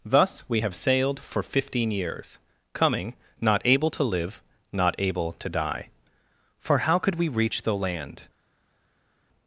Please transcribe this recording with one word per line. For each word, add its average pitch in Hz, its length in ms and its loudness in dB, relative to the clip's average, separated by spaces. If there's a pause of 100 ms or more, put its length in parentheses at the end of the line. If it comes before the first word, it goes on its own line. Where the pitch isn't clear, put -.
Thus 131 460 2
we 113 120 2
have 107 140 -2
sailed 135 460 2
for - 220 -2
fifteen 120 480 -2
years; 92 480 -4 (360)
coming 120 420 0 (240)
not 107 240 2
able 139 280 4
to - 120 -2
live, 92 380 -2 (300)
not 90 260 2
able 90 360 -2
to - 160 -8
die. 76 400 -4 (720)
For 143 200 0
how 165 180 2
could 185 180 0
we 170 120 0
reach 113 340 0
the 104 140 0
land 87 480 -4 (1200)